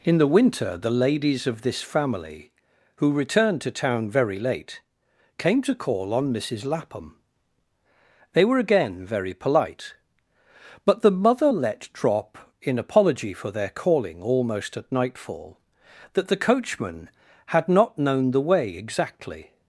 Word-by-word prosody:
In 170 0 +4
the 150 -2 +4
winter 240 +3 +4
the 115 - -3
ladies 130 +2 +1
of 115 -4 -3
this 125 -2 -3
family, 85 - -4 0.4
who 145 -1 +2
returned 170 - +2
to 130 - -4
town 120 -6 -2
very 105 -4 0
late, 125 +3 -5 0.6
came 195 - +2
to 270 0 -1
call 100 - -4
on 135 +2 0
Missus 110 0 -5
Lapham. 140 - -7 1.1
They - - +6
were 255 +7 +4
again 180 - +2
very 95 0 -5
polite. 160 - -1 0.9
But 200 +3 +3
the 215 - +8
mother 235 +9 +4
let - - -3
drop, - - -2 0.2
in - - -2
apology 155 - +2
for 100 +3 -9
their 100 -2 -4
calling 125 - -1
almost 120 -3 -2
at - - -13
nightfall, 125 -1 -5 0.5
that 190 +1 -1
the 195 - +2
coachman 95 - -1 0.4
had 165 0 +2
not 195 0 +4
known 135 -3 +1
the 135 +4 +1
way 155 - +2
exactly. - - -7
135 Hz, 145 wpm, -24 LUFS, 110-185 Hz, 1.1 s, the